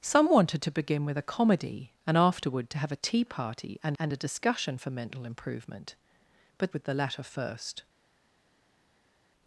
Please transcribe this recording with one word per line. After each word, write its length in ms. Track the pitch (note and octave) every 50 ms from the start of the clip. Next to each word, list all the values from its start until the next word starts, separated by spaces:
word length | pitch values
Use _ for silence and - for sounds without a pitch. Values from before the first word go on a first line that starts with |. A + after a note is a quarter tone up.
| -
Some 280 | - - D4 D4+ E4
wanted 320 | E4+ A#3+ F3 - - D3 -
to 80 | D#3+
begin 340 | C#3+ E3 D3 - D3+ D3 D3
with 120 | D3 C#3
a 100 | D3 -
comedy, 640 | - - - A#3 A3 G3 - C3+ - - - C3+ - _ _ _
and 100 | - D#3+
afterward 540 | E3 F3 F3+ F3 - - C#3+ B2+ C3 A#2+ -
to 80 | - D3
have 120 | C3+ -
a 80 | C#3+ -
tea 240 | - - - A#3 A#3+
party 560 | _ - - B2 - - - - - - - -
and 120 | D#3 D3 -
and 120 | D#3+ D3+
a 60 | C#3+
discussion 640 | C3+ - - - - - A#3 A#3+ - - D#3 C3 B2+
for 120 | - C3+
mental 360 | C3 B2 A#2 A2 - C3+ A#2+
improvement, 680 | A#2 A#2 - - C3 A#2+ A#2+ - - A#2 G2 - - - _ _ _ _ _ _ _ _ _ _ _ _
but 160 | _ F#3+ F#3 -
with 120 | D3 _
the 100 | - C3+
latter 280 | C#3 C#3+ B2+ - - B2
first. 600 | - - D3 B2+ A#2 A2 A2+ - - - - _ _ _ _ _ _ _ _ _ _ _ _ _ _ _ _ _ _ _ _ _ _ _ _ _ _ _ _ _ _ _ _ _